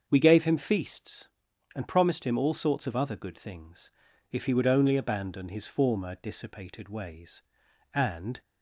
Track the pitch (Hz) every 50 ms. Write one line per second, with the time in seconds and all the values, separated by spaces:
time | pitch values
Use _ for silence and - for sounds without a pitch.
0 | _ _ 143 139 131 156 165 165 - 165 165 143 - - 220 196 131 - - -
1 | _ - - - - _ _ _ _ _ _ _ _ _ - 139 113 - - 185
2 | 180 180 160 - - 127 120 120 131 151 156 - - 156 139 - - 135 107 123
3 | 143 139 110 90 - 92 85 - - 110 92 85 80 80 85 - - - _ _
4 | _ _ _ _ _ _ - 123 - - 127 123 120 127 131 139 139 135 135 139
5 | 117 - 110 101 98 95 92 95 92 87 95 110 - - - - 139 127 113 98
6 | 95 90 92 _ - 110 - - - 110 - - 95 90 - - 104 - 104 110
7 | 98 87 80 80 85 - - - _ _ _ _ _ _ _ _ _ _ - 143
8 | 131 107 87 82 87 107 127 - _ _ _ _